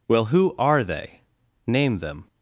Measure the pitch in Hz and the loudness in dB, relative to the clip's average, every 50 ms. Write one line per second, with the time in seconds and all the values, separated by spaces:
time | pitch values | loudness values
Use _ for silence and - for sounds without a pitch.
0 | _ - 117 113 113 107 147 180 190 185 - - 127 143 151 143 113 87 80 - | _ 2 2 2 2 2 2 2 2 2 0 0 0 2 2 2 0 -2 -6 -6
1 | - - - _ _ _ _ _ _ _ _ _ _ - 117 135 143 135 113 87 | -8 -12 -18 _ _ _ _ _ _ _ _ _ _ -2 0 0 0 0 -2 -4
2 | 85 76 71 78 - _ _ _ | -6 -8 -10 -12 -16 _ _ _